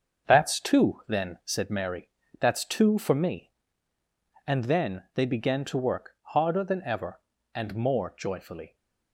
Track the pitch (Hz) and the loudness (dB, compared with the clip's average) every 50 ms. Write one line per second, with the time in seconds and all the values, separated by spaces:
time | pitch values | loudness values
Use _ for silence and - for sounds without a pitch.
0 | _ _ _ _ _ - 135 147 156 - - - - - - 285 214 131 - - | _ _ _ _ _ 6 6 6 6 2 -6 -6 0 4 4 6 6 4 2 -4
1 | - - 110 98 95 90 85 - _ - - - 98 - 104 98 95 92 90 85 | -6 -2 -2 -2 -2 -4 -8 -14 _ -6 -4 -4 -2 -2 -2 -4 -2 -4 -4 -6
2 | - _ _ _ _ _ - _ - 123 - - - _ - - 220 214 214 202 | -10 _ _ _ _ _ -6 _ 0 0 2 0 -8 _ 2 2 4 4 4 0
3 | - - 139 139 170 175 107 - _ _ _ _ _ _ _ _ _ _ _ _ | 0 0 0 0 0 -2 -4 -6 _ _ _ _ _ _ _ _ _ _ _ _
4 | _ _ _ _ _ _ _ _ _ - 143 131 113 117 156 180 156 104 95 90 | _ _ _ _ _ _ _ _ _ -4 -2 -2 0 0 0 0 0 -2 -6 -8
5 | - _ _ - 131 123 131 113 - 135 131 139 143 - - 135 127 123 95 90 | -12 _ _ -2 -2 0 -2 -2 -2 -2 -2 -2 -4 -4 -4 -2 0 0 -2 -2
6 | _ - _ _ _ - - 147 156 170 165 190 196 185 190 185 - 123 113 98 | _ -14 _ _ _ -2 0 0 0 2 0 -2 -2 -2 -4 -6 -4 -6 -6 -6
7 | 92 90 - _ _ _ _ _ _ _ _ 113 113 98 95 110 117 131 139 117 | -6 -10 -12 _ _ _ _ _ _ _ _ -8 -8 -6 -4 -2 0 0 0 0
8 | 92 85 _ - - 101 92 85 - - 85 82 80 - _ _ _ _ _ _ | -2 -4 _ -6 -6 -6 -6 -6 -10 -14 -14 -14 -14 -16 _ _ _ _ _ _
9 | _ _ | _ _